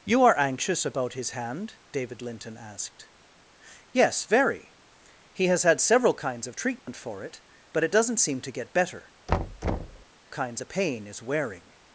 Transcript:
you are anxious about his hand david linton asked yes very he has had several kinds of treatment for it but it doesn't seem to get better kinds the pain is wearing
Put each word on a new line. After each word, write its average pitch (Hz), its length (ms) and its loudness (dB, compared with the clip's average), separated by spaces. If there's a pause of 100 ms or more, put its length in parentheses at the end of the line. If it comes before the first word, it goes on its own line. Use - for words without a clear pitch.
you 247 200 4
are 233 120 8
anxious 139 480 0
about 127 300 -2
his 127 180 -6
hand 131 460 -8 (140)
david 123 320 -6
linton 117 340 -10
asked 107 520 -12 (840)
yes 220 340 2
very 196 500 0 (560)
he - 140 0
has 180 160 4
had 160 180 6
several 233 360 4
kinds 123 320 -6
of 120 80 -14
treatment 240 400 -6
for 104 280 -10
it - 180 -14 (300)
but 156 120 2
it 160 80 0
doesn't 226 260 4
seem 135 240 0
to 131 100 -10
get 113 220 -10
better 175 380 -2 (1200)
kinds 123 320 -6
the 127 60 -8
pain 135 420 -2
is 101 140 -14
wearing 120 540 -4 (200)